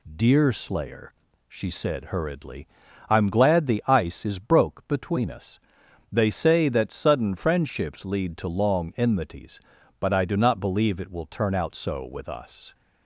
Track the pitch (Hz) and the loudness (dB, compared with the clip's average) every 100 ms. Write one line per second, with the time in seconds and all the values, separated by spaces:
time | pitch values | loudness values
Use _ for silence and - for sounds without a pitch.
0 | - 78 113 143 147 113 - 90 67 - | -16 0 4 4 4 0 -6 -6 -6 -12
1 | - _ _ _ _ - 95 - - 71 | -18 _ _ _ _ -8 -6 -4 -4 -6
2 | - 92 76 71 64 64 - _ _ - | -6 -6 -4 -8 -12 -14 -16 _ _ -20
3 | - 107 101 110 135 170 139 107 - 131 | 2 4 4 6 6 6 2 -2 4 2
4 | 90 - 104 95 - 165 85 - _ 143 | 2 -4 -6 -6 2 2 2 -4 _ -6
5 | - 165 98 - - - _ _ _ _ | -2 -4 -4 -6 -16 -20 _ _ _ _
6 | _ 110 110 - 160 170 151 117 110 - | _ 2 2 2 2 4 4 2 0 0
7 | 151 143 107 92 160 175 151 - 80 - | 2 4 2 0 0 0 0 -4 -6 -6
8 | 95 101 92 82 92 87 104 95 85 - | -6 -4 -4 -4 -6 -2 0 0 -4 -2
9 | 120 98 78 73 - - _ _ _ _ | 0 0 -2 -12 -18 -20 _ _ _ _
10 | 95 95 92 104 120 110 98 95 110 92 | 0 0 0 2 2 2 -2 0 0 -2
11 | 92 87 78 - 104 95 82 - - 71 | -8 -10 -10 -4 -2 0 -4 -6 -6 -6
12 | 64 69 67 62 - - - _ _ _ | -8 -10 -10 -12 -14 -20 -20 _ _ _